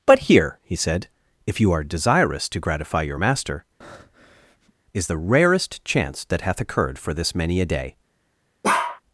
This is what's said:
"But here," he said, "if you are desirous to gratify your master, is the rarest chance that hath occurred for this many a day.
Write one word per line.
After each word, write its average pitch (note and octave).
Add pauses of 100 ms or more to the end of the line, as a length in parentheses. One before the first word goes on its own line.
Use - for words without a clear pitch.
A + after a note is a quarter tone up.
"But C4+
here," F#2
he -
said, E2 (360)
"if -
you G#2
are D#2+
desirous F2
to -
gratify D#2+
your C#2+
master, G2+ (1300)
is G2
the E2
rarest D#3
chance -
that E2+
hath -
occurred C#2
for -
this E2
many F2
a F2+
day. C#2 (1200)